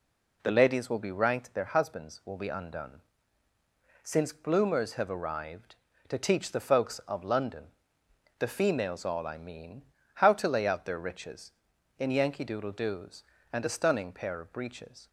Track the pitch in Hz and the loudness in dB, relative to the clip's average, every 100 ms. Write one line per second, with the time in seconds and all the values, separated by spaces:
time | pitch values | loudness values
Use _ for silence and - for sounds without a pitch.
0 | _ _ _ _ 107 107 127 127 120 113 | _ _ _ _ 2 6 6 6 -2 -4
1 | 101 92 113 123 - 107 95 156 156 90 | -4 0 2 2 -4 -6 2 2 2 -8
2 | 78 - - 95 98 92 87 80 69 67 | -14 -16 -12 -6 -4 -6 -6 -10 -12 -16
3 | _ _ _ _ _ _ _ _ _ _ | _ _ _ _ _ _ _ _ _ _
4 | - 160 151 - - 175 202 147 107 - | 0 0 0 -6 2 2 4 2 0 -4
5 | 98 92 82 78 78 90 - - _ _ | -4 -2 -4 -4 -6 -12 -16 -20 _ _
6 | _ 131 - 180 - 120 - 131 107 - | _ -4 2 0 0 -6 4 4 4 -6
7 | - 98 95 123 127 80 73 _ _ _ | -6 -6 2 2 2 -6 -18 _ _ _
8 | _ _ _ _ 120 - 202 147 98 87 | _ _ _ _ -4 2 2 2 -2 -2
9 | 92 85 80 78 85 82 82 113 - _ | -2 -2 -4 -8 -12 -14 -14 -16 -20 _
10 | _ - 196 208 175 123 101 90 - 85 | _ 6 6 6 2 2 2 0 -2 -6
11 | 87 - 87 - - _ _ _ _ _ | -6 -8 -14 -14 -18 _ _ _ _ _
12 | 131 131 139 143 123 107 104 101 113 95 | 0 2 0 -2 -6 -4 -6 -2 -2 -2
13 | - - _ _ _ 120 156 - 165 123 | -8 -18 _ _ _ -4 -4 2 2 2
14 | 90 - 104 87 85 120 123 - - - | -2 -6 -6 -6 -8 -10 -10 -10 -18 -20
15 | - | -20